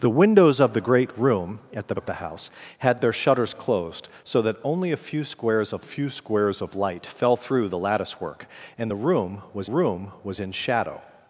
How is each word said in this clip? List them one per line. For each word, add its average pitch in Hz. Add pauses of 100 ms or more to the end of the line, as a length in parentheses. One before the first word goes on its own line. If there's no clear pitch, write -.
The 113
windows 170
of 123
the 113
great 123
room 107 (160)
at 104
the -
of -
the 92
house 82 (280)
had 120
their 117
shutters 123
closed 87 (140)
so 117
that 110
only 170
a 135
few 151
squares 110
of 95
few 143
squares 104
of 95
light 95
fell 123
through 117
the 90
lattice 98
work, 80 (320)
and 110
the 101
room 104 (100)
was 101
room 104 (100)
was 98
in 95
shadow. 92 (260)